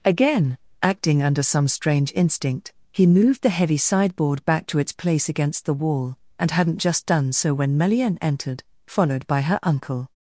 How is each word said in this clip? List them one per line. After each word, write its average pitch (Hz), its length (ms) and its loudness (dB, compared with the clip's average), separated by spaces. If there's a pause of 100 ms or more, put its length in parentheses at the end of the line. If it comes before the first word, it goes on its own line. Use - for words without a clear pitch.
Again 190 540 2 (260)
acting 165 380 0
under 143 220 0
some 143 240 0
strange 143 480 -2
instinct, 151 580 -2 (180)
he 185 140 4
moved 202 380 4
the 254 60 4
heavy 170 280 0
sideboard 165 680 0
back 160 220 0
to 151 120 -2
its 143 120 -2
place 165 380 -2
against 151 360 -4
the 156 80 0
wall, 139 440 -4 (200)
and 170 140 0
hadn't 165 260 0
just - 280 -2
done 143 280 0
so 151 200 0
when 139 240 0
Melian 208 440 0
entered, 139 420 -4 (240)
followed 135 400 -2
by 139 140 0
her 165 200 0
uncle. 135 480 -4 (180)